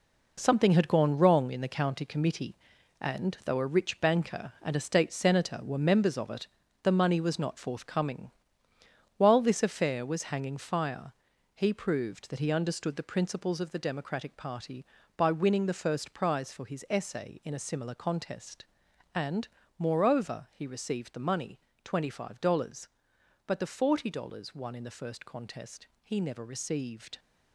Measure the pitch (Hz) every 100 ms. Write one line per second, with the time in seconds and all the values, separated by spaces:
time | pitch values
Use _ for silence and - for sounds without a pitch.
0 | _ _ _ - - 247 208 170 165 165
1 | 147 143 180 160 127 127 131 - 143 131
2 | 143 151 160 - - - _ _ _ _
3 | - 131 185 - - 131 135 175 180 -
4 | 160 170 151 - - - - 147 - 175
5 | 165 - 180 180 - 123 113 139 151 208
6 | 196 131 107 117 - _ _ _ 196 185
7 | 180 170 170 165 196 - - 123 - 160
8 | 151 123 123 _ _ _ _ _ _ _
9 | _ _ 202 240 233 202 196 - 156 127
10 | 127 160 - 139 135 135 - 170 151 127
11 | 135 _ _ _ _ _ 202 208 - 147
12 | 117 95 - 127 151 156 170 - 165 143
13 | - 190 180 190 185 170 170 175 156 139
14 | - 135 143 - 139 123 - 127 - _
15 | _ - 165 160 196 202 190 180 170 156
16 | - - 180 143 131 - 127 135 - 202
17 | - 110 - - - 147 - 147 120 123
18 | - 170 - - - - - _ _ _
19 | _ 180 143 185 233 _ _ _ 165 160
20 | 208 285 175 107 - _ 139 127 - 123
21 | 117 127 143 185 120 - _ _ - 180
22 | 147 - 120 127 180 170 - - - _
23 | _ _ _ _ - 190 180 - 269 294
24 | 220 147 117 107 101 143 123 120 120 -
25 | 120 117 - 123 117 - 120 - - _
26 | _ 214 165 120 117 127 - 151 123 113
27 | - - _ _ _